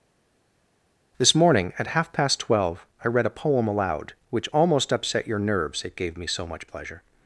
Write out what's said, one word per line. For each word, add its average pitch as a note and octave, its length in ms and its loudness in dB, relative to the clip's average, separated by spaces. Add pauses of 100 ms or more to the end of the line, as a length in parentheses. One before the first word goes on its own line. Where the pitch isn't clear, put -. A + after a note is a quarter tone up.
(1160)
This - 160 4
morning, D#3 460 4
at A#2 80 -4
half E3 240 -2
past - 280 0
twelve, F#2 460 0 (160)
I A#2 60 -2
read A#2+ 180 2
a G#2 40 0
poem B2 400 0
aloud F2+ 420 -2 (200)
which - 180 -4
almost E3 440 2
upset - 360 -2
your G#2+ 100 -2
nerves, G2 460 -2
it - 100 -10
gave E2+ 220 -6
me F2 100 -10
so - 180 -6
much E2 240 -12
pleasure." D#2+ 380 -14 (220)